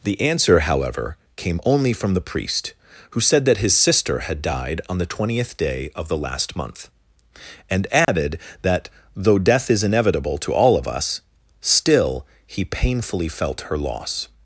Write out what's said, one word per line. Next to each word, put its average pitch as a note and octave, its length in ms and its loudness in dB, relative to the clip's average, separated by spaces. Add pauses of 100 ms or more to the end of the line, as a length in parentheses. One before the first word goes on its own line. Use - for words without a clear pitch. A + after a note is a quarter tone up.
The G2+ 160 -2
answer, B2+ 420 4
however, C2 560 -2 (180)
came E2+ 300 -4
only C3 280 2
from G2+ 200 -2
the F2+ 140 -2
priest, - 460 -6 (380)
who - 80 -2
said C#3+ 260 4
that B2+ 120 4
his G2+ 200 2
sister - 420 2
had D2+ 220 -6
died C#2 480 -4
on F2+ 80 -2
the F2+ 80 0
twentieth A#2 520 -4
day C#2 380 -2
of D#2+ 120 -8
the E2 100 -2
last C#2 380 -6
month; - 340 -8 (800)
and F#2+ 220 0
added F2 480 2 (240)
that F2+ 260 0 (260)
though G2+ 240 4
death A#2 300 2
is G#2+ 140 4
inevitable F2+ 560 0
to - 140 -4
all A#2 220 6
of C2+ 120 -2
us, B1 340 -6 (400)
still D#2 640 2 (220)
he - 180 -6
painfully A#2 600 -2
felt D2+ 420 -4
her D#2 80 -2
loss. - 520 -6 (160)